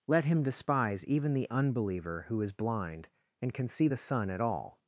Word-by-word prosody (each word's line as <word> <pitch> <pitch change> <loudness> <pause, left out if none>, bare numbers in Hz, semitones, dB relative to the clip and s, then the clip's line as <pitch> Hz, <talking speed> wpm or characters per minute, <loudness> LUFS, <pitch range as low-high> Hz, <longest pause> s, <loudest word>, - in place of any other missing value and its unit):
Let 160 +2 +5
him 160 0 +4
despise 130 -6 +1
even 145 +1 +2
the 130 -2 0
unbeliever 100 -11 -1
who 110 -2 -1
is 105 -1 -2
blind 100 -7 -4 0.3
and 125 0 -2
can 130 -2 -2
see 155 +6 +3
the 135 -4 +3
sun 115 -5 -1
at 95 +4 -4
all." 115 -1 -2
120 Hz, 195 wpm, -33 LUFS, 100-140 Hz, 0.3 s, Let